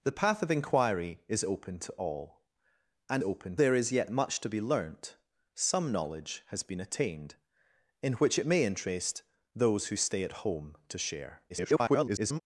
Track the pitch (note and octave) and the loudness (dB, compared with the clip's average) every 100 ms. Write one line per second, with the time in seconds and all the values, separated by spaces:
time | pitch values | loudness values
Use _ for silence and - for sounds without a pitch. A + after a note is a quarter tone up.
0 | - - G3+ G#3 E3 D3+ C#3+ C#3 B2 F#2+ | -2 2 2 2 2 0 4 4 4 2
1 | F2 E2 - G#2+ F#2+ F#2+ - F2 - - | -4 -8 -4 -2 0 -2 -4 -10 -10 -6
2 | F2+ D2 C#2+ _ _ _ _ _ _ _ | -4 -4 -10 _ _ _ _ _ _ _
3 | - C3+ G2 F#2+ G2 F2+ C#3 B2+ A#2 B2 | -4 -2 0 -4 -6 2 4 4 4 0
4 | G#2+ B2+ C#3 - A2 A2 A2 C#3+ D#2 D2 | 0 0 0 -2 -2 -2 0 0 -2 -10
5 | - - _ _ _ - - F#3+ D#3+ G2 | -16 -18 _ _ _ -4 0 0 0 0
6 | D2+ D#2 D2+ - - G2 - F#2 F#2 - | -2 -6 -10 -12 -8 -10 -6 -8 -6 -2
7 | B2 D#2 D2+ - _ _ _ _ _ _ | -2 -2 -12 -16 _ _ _ _ _ _
8 | C#3 A#2+ C#3+ - D3 F3 A2+ F#2+ G2 F2+ | -4 4 4 4 2 4 2 0 -4 -4
9 | - - _ _ _ - A#2+ G#2 - G#2 | -4 -6 _ _ _ 2 4 4 0 -2
10 | - G2 F#2 - A2 D#2+ D2+ D2+ _ F2+ | 0 0 -2 -2 -2 -2 -6 -16 _ -6
11 | - D2+ C2 - _ F2 F2+ A#2 A#2+ C#3 | -6 -6 -10 -14 _ -8 2 2 4 2
12 | C#3 G#2 G#2+ D3+ | 2 0 0 -2